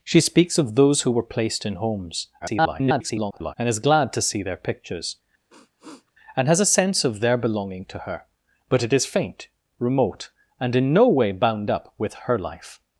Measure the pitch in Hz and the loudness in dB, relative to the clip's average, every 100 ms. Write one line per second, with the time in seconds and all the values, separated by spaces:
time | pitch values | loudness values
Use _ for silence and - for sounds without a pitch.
0 | - 170 - - 175 - 127 107 143 143 | 4 4 4 2 2 0 0 4 4 4
1 | 131 117 - - 113 - 107 90 113 104 | 2 0 -2 -4 -4 -4 -8 -4 -4 -4
2 | 87 - - _ - 107 - - 135 123 | -8 -10 -12 _ -8 -2 -2 0 0 0
3 | - 113 104 - 80 - 120 107 139 156 | -4 -6 -6 -6 -10 -4 -2 0 4 4
4 | 127 - - 110 95 87 - 107 - 87 | 2 -2 -2 -4 -6 -6 -6 -8 -8 -8
5 | - - _ _ _ - _ _ - - | -8 -12 _ _ _ -20 _ _ -20 -20
6 | _ _ - - 131 170 202 - 190 190 | _ _ -8 -4 2 2 2 2 2 0
7 | 139 104 117 123 117 104 98 92 95 - | -2 0 0 2 0 -2 -6 -10 -12 -12
8 | - 85 _ _ _ _ _ 131 120 131 | -10 -12 _ _ _ _ _ 0 2 0
9 | - 202 110 - - _ _ _ 123 135 | 0 -2 -4 -10 -20 _ _ _ 0 2
10 | 107 - - _ _ _ 123 123 131 165 | 0 -2 -18 _ _ _ 0 2 4 4
11 | 254 143 107 95 117 107 104 104 - _ | 6 4 2 2 0 0 -2 -2 -4 _
12 | 107 - - 117 85 82 - - _ | -6 -6 -2 -2 -2 -10 -18 -20 _